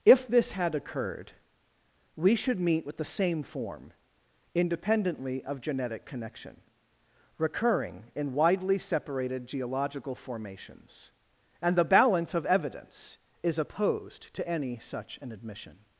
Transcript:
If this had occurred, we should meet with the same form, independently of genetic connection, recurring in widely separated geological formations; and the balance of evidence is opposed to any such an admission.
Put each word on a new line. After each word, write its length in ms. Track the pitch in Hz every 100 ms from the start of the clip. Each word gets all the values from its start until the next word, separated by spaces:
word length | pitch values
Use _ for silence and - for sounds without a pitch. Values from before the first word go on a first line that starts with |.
If 220 | - 254 -
this 240 | 240 -
had 220 | 190 175
occurred, 600 | 147 - 143 104 85 95 - _ _ _ _ _ _ _ -
we 180 | 180
should 260 | 226 - 202
meet 280 | 175 160
with 140 | 143 -
the 80 | 151
same 380 | - 185 165
form, 500 | 135 139 110 73 65 - _ _ _ _ _
independently 880 | 170 175 165 202 220 185 156 131 131
of 180 | - 139
genetic 440 | 151 135 123 110 -
connection, 540 | 131 113 - - - _ _ _ _ _ _ _ -
recurring 760 | 156 - 233 175 101 90 110
in 200 | - 143
widely 440 | 131 160 190 185 196
separated 680 | - 156 - 135 127 131 123
geological 680 | 139 123 131 143 143 131
formations; 1000 | 127 - 113 107 95 - - - - - _ _ _ _ _
and 160 | 170 175
the 80 | 156
balance 480 | 196 254 180 170
of 120 | 175 151
evidence 720 | 190 147 71 - - - - _ _
is 160 | 170 151
opposed 760 | 143 - 208 113 98 - -
to 120 | - 170
any 340 | 170 135 120
such 380 | - 123 - -
an 100 | 131
admission. 540 | 107 113 101 90 76 _